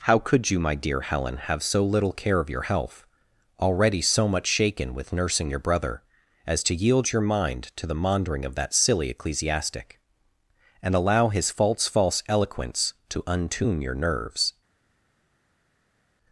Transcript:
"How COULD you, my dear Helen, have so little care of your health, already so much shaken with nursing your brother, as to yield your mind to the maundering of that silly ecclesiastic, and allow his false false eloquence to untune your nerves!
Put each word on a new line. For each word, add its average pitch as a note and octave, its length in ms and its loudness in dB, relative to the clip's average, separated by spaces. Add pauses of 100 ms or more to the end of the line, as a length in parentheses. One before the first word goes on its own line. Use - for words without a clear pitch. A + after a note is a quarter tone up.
"How A2+ 120 6
COULD A#2+ 320 2
you, F#2+ 100 2
my D#2 140 0
dear C#2 280 -2
Helen, B1+ 360 -4
have D2+ 240 -4
so G2+ 240 2
little G2+ 260 0
care G2 280 0
of D2+ 100 -2
your C2 140 -6
health, - 420 -4 (540)
already F#2+ 420 2
so G#2+ 260 2
much F#2 200 0
shaken D#2+ 480 0
with C2 180 -8
nursing F2 380 0
your C#2 80 -4
brother, D2 420 -2 (460)
as E2 160 0
to F2+ 120 0
yield B2 360 2
your A2+ 100 0
mind F#2+ 440 0 (100)
to - 100 -8
the D#2+ 80 -4
maundering E2 500 0
of C2 120 -6
that C#2 180 -4
silly D#2+ 380 2
ecclesiastic, - 920 -4 (800)
and F#2 140 0
allow G#2 340 4
his G2 220 0
false G#2+ 360 2
false F#2 400 2
eloquence - 680 -2 (140)
to - 180 -4
untune F2 520 0
your B1+ 160 -4
nerves! C#2 600 -2 (1800)